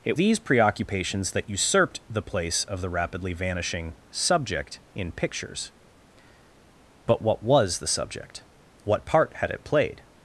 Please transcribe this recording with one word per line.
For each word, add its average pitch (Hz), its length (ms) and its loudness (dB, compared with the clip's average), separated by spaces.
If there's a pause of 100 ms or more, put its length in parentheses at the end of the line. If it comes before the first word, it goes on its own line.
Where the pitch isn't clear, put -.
It 117 140 0
these 208 240 4
preoccupations 101 920 2
that - 180 -4
usurped 160 500 2 (100)
the 107 140 -2
place 85 400 -2
of 92 180 -6
the 92 80 -4
rapidly 87 440 -4
vanishing 87 600 -4 (160)
"subject" 104 720 -2 (160)
in 87 160 -4
pictures. - 600 -6 (1300)
But - 160 4
what 104 220 0
was 113 340 4
the 78 100 -6
subject? - 560 -6 (400)
What 104 220 0
part - 300 2
had - 160 -2
it - 120 -8
played? 131 380 0 (220)